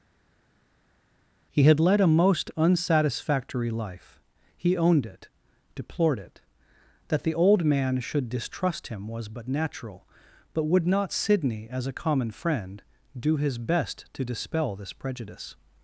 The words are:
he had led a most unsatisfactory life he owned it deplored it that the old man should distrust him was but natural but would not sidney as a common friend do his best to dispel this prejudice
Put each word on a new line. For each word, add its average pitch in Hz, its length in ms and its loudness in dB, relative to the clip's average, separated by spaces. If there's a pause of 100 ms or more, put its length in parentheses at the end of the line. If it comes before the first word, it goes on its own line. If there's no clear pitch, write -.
(1500)
he 143 120 4
had 151 160 8
led 190 200 4
a 196 60 4
most 170 500 4
unsatisfactory 151 1160 0
life 104 480 -8 (360)
he 175 220 0
owned 165 260 4
it - 240 -14 (460)
deplored 139 460 -2
it - 220 -18 (640)
that 147 160 -2
the 165 100 0
old 180 300 4
man 135 380 2
should 131 280 -4
distrust - 560 -4
him 104 220 -8
was 113 200 -8
but 113 200 -10
natural 131 580 -6 (480)
but 156 120 0
would 165 200 2
not 196 260 2
sidney 120 560 0
as 127 200 -4
a 131 100 -6
common 131 320 0
friend 101 540 -4 (340)
do 151 180 0
his 139 220 -2
best 123 560 -2
to 131 100 -4
dispel 120 520 -4
this 98 160 -12
prejudice - 640 -10 (280)